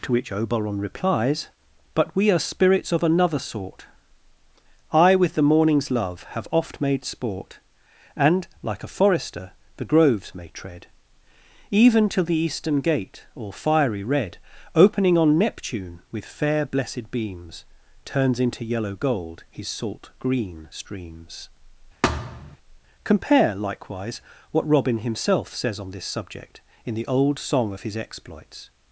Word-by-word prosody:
To - - -5
which 120 0 0
Oberon 105 0 -2
replies, 145 - -1 0.4
"But - - 0
we 205 +2 +4
are 175 - +3
spirits 185 +5 +2
of 170 0 +1
another 165 -2 +3
sort: 100 -6 -9 1.1
I 175 +4 +7
with 180 -3 +2
the 150 - +3
morning's 150 -2 +4
love 95 -8 -2
have 115 - -7
oft 165 0 -1
made 140 -2 0
sport; 105 -8 -7 0.6
And, 175 +6 +3
like - - -5
a - - -9
forester, 165 - 0 0.2
the - - -6
groves 145 -13 +3
may 90 -2 -13
tread, 90 +1 -14 0.8
Even 220 0 +6
till 185 -2 0
the 165 -1 0
eastern 155 -2 -1
gate, 150 - -2
all 100 - -9
fiery, 140 -5 +1
red, 120 -4 -2 0.4
Opening 185 0 +6
on 155 -1 +5
Neptune 100 - -3
with 110 -3 -7
fair 150 0 -1
blessed 130 -4 -4
beams, 95 -8 -7 0.4
Turns 135 -3 0
into 120 -1 -1
yellow 115 -3 -3
gold 95 -10 -4
his - - -10
salt, - - -7
green 100 -12 -3
streams." 85 -4 -13 1.5
Compare, 210 - +4
likewise, 100 +1 -7 0.3
what 160 - +1
Robin 135 -6 +2
himself 120 - -1
says 120 -5 -3
on 100 -2 -10
this 95 -2 -10
subject - - -9 0.2
in 115 - -5
the 115 +1 -4
old 140 +2 +2
song 125 -8 -1
of 95 - -11
his 110 -1 -7
exploits. 110 - -12
130 Hz, 140 wpm, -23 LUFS, 105-160 Hz, 1.5 s, I